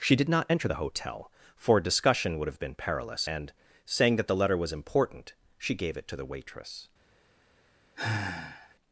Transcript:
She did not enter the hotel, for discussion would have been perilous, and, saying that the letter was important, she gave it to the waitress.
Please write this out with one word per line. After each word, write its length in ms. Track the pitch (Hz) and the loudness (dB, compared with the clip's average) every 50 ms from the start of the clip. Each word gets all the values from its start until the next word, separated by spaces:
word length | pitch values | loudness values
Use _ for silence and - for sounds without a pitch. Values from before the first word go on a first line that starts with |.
She 140 | - - 143 | 6 4 4
did 120 | 120 139 | 4 6
not 200 | 147 165 165 - - | 2 2 0 4 2
enter 200 | 165 165 - | 2 2 2
the 100 | 117 - | -2 -2
hotel, 560 | - 80 - - - - 65 - - - - _ _ - - _ | 0 -2 -4 -4 -6 -6 -6 -8 -10 -12 -16 _ _ -20 -20 _
for 240 | _ - - 113 101 | _ 6 6 6 6
discussion 580 | 82 90 - - - 131 131 - - 98 82 | 6 2 0 4 4 4 2 4 0 -2 -2
would 120 | 78 76 78 | -2 -2 -4
have 100 | 71 - | -4 -6
been 160 | - - - | -8 -8 -8
perilous, 540 | - - - 80 67 - 113 117 - - | -6 -4 -2 -2 -2 -4 -6 -8 -6 -6
and, 260 | - 80 - 76 71 - _ _ _ _ _ _ | -4 -4 -6 -6 -10 -14 _ _ _ _ _ _
saying 320 | - - - 135 120 120 | -8 2 4 4 4 4
that 100 | 110 107 | 4 2
the 100 | - 95 | 2 2
letter 200 | 95 98 98 95 | 2 4 2 2
was 160 | 87 85 78 | 2 0 -2
important, 640 | 78 76 - - - 139 127 - - - - - - _ _ _ _ _ | -4 -8 -10 0 2 2 2 2 -2 -18 -18 -20 -20 _ _ _ _ _
she 160 | - - 135 | -6 -4 -4
gave 240 | 123 92 82 71 67 | -2 -2 -4 -4 -6
it 100 | - - | -8 -10
to 80 | - | -10
the 80 | 67 69 | -10 -8
waitress. 640 | 65 69 67 64 - - - - - - - - _ _ _ _ _ _ _ _ _ _ _ _ _ _ _ _ _ _ _ _ _ _ - 110 113 113 104 101 95 87 82 78 78 - - - - - _ _ _ | -8 -10 -12 -12 -14 -16 -14 -14 -14 -14 -16 -16 _ _ _ _ _ _ _ _ _ _ _ _ _ _ _ _ _ _ _ _ _ _ -4 -2 -2 0 0 -2 -4 -6 -8 -10 -12 -16 -18 -20 -20 -20 _ _ _